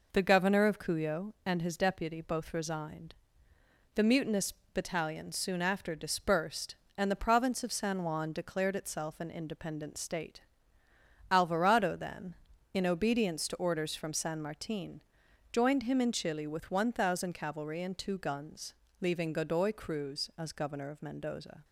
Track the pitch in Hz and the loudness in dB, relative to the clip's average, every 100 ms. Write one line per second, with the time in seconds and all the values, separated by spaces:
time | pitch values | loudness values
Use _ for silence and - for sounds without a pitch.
0 | _ 196 185 190 190 202 214 190 - 165 | _ 2 6 6 8 6 4 2 -2 0
1 | 156 156 208 - 196 175 170 160 190 185 | 0 -4 -6 -8 -2 0 -2 2 0 0
2 | 160 165 160 160 160 165 156 156 151 160 | -6 -6 -4 -4 -2 -6 -4 -6 -6 -12
3 | 165 - _ _ _ _ _ _ _ - | -16 -20 _ _ _ _ _ _ _ 4
4 | 214 269 - 208 - - _ - - 180 | 6 6 4 0 -2 -6 _ -4 -2 -2
5 | 156 160 175 - - 180 175 196 - 156 | -2 -4 -8 -6 -4 0 0 0 -4 -8
6 | 156 - - 180 160 - - - _ - | -4 -4 2 2 2 -8 -10 -12 _ -2
7 | 196 196 - 233 254 233 233 - 202 190 | 0 0 4 4 4 -2 -4 -2 -2 -2
8 | 170 156 156 156 - 190 190 190 - - | -2 -2 -2 -4 -4 0 0 0 -6 -6
9 | 156 - 165 170 160 165 165 156 151 - | -6 -6 -8 -8 -8 -8 -8 -6 -8 -10
10 | - 165 156 - _ _ _ _ _ _ | -6 -6 -6 -14 _ _ _ _ _ _
11 | _ - - 185 175 165 185 226 185 165 | _ -20 4 6 6 4 6 6 4 -2
12 | 165 - 180 - - - _ 190 180 170 | -8 -8 -12 -14 -20 -20 _ 0 2 2
13 | 220 240 202 156 - - 175 160 156 - | 2 4 2 0 -6 -2 0 0 -2 -4
14 | 156 156 165 156 147 151 - 214 156 147 | -4 -4 -4 -4 -6 -8 -6 -6 -6 -12
15 | _ _ _ _ _ 233 247 277 226 262 | _ _ _ _ _ 2 4 4 2 2
16 | 240 - 170 151 151 156 - 185 233 233 | 2 0 -2 -4 -4 -6 -2 0 0 2
17 | 190 180 185 170 151 156 151 160 185 185 | 0 2 -2 -4 -6 -4 -6 -4 -6 -6
18 | - 190 151 143 151 - - - _ _ | -6 -4 -4 -4 -8 -14 -14 -16 _ _
19 | 180 175 165 156 156 165 202 214 - 151 | 0 0 0 -2 0 2 2 -2 -6 -4
20 | 143 147 - - 160 - 147 143 139 147 | -4 -6 -8 -6 -10 -4 -6 -4 -8 -8
21 | 147 147 151 151 143 156 - | -10 -6 -6 -8 -12 -18 -20